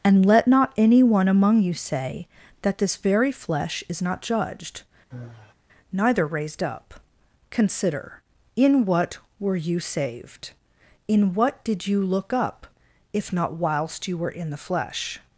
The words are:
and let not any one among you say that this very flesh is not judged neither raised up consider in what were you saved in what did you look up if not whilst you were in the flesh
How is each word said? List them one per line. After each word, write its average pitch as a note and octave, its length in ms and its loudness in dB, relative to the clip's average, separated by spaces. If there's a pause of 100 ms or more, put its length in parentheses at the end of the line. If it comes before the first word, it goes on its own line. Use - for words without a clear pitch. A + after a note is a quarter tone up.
and G3 220 6
let G#3+ 220 6
not C4 300 4
any A3+ 260 6
one G#3 240 4
among G3 340 4
you F3+ 120 0
say C#3+ 540 -8 (360)
that G3 140 -2
this G3 180 -2
very G#3+ 360 0
flesh D#3+ 580 -6
is E3 120 -8
not F3+ 200 -6
judged - 640 -6 (1080)
neither G3 340 0
raised D3+ 380 -6
up - 320 -8 (560)
consider - 720 -4 (340)
in C#4 300 4
what F3+ 340 0 (220)
were G3 160 -2
you E3+ 240 -4
saved - 720 -8 (540)
in G3+ 280 2
what A#3 300 0
did G#3 220 -4
you G3+ 160 0
look F#3+ 300 -2
up A#3+ 340 -4 (460)
if - 180 -4
not F3 220 -4
whilst D#3+ 560 -4
you F3+ 80 -6
were E3 140 -4
in E3 180 -10
the D3 80 -8
flesh - 640 -8 (180)